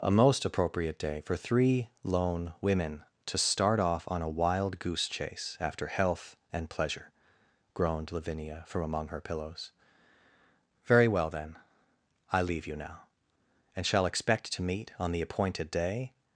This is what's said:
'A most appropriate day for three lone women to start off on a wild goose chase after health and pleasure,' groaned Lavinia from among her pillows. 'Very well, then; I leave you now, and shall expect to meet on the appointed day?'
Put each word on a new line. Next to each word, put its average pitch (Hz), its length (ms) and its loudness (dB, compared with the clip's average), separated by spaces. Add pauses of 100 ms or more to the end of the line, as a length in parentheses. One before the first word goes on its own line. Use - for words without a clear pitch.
'A 98 80 2
most 104 340 6
appropriate 85 520 0
day 76 300 -4
for 90 100 0
three 127 540 2 (100)
lone 87 580 0
women 85 440 0 (240)
to - 100 -4
start 104 420 2
off 85 280 2
on 90 140 -2
a 80 80 -2
wild 90 500 0
goose 87 280 -2
chase - 520 -8
after 78 280 -4
health - 480 0 (160)
and 82 200 -6
pleasure,' - 400 -4 (640)
groaned 80 360 0
Lavinia 80 540 -6
from - 160 -4
among 78 280 -2
her 78 120 -8
pillows. 80 500 -8 (1120)
'Very 120 220 8
well, 87 220 2
then; 78 260 -8 (760)
I 92 100 2
leave 87 240 -2
you 76 100 -6
now, 76 260 -10 (760)
and 92 100 -4
shall 95 220 4
expect - 460 0
to 92 100 -4
meet 92 340 -4
on 90 140 -2
the 85 100 0
appointed 90 480 -2
day?' 98 440 -2 (220)